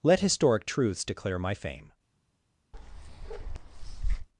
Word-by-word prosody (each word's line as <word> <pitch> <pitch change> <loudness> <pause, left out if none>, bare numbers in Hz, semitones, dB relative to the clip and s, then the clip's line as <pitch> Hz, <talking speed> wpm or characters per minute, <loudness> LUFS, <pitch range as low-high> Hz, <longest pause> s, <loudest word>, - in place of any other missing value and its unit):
Let 180 +5 +7
historic 170 - +4
truths 115 - 0
declare 95 -2 -4
my 90 +2 -3
fame. - - -11
110 Hz, 80 wpm, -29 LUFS, -, -, Let